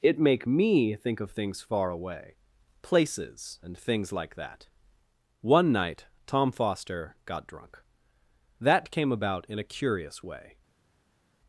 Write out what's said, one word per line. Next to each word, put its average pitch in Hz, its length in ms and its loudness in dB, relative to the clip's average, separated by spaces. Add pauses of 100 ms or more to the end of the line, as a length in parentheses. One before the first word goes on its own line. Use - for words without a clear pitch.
"It 151 180 4
make 135 300 4
me 143 480 4
think 110 260 -4
of 101 100 -6
things 101 300 -4
far 95 300 0
away, 87 440 -10 (480)
places - 800 0
and 87 140 -12
things 107 360 -2
like 82 220 -6
that." - 340 -14 (720)
One 156 320 4
night 87 340 -2 (200)
Tom 135 240 2
Foster 92 760 -4
got 80 220 -8
drunk. - 360 -20 (800)
That 151 300 2
came 143 240 0
about 98 360 -2
in 107 100 -6
a 104 40 -6
curious 95 600 -6
way. 78 340 -16 (920)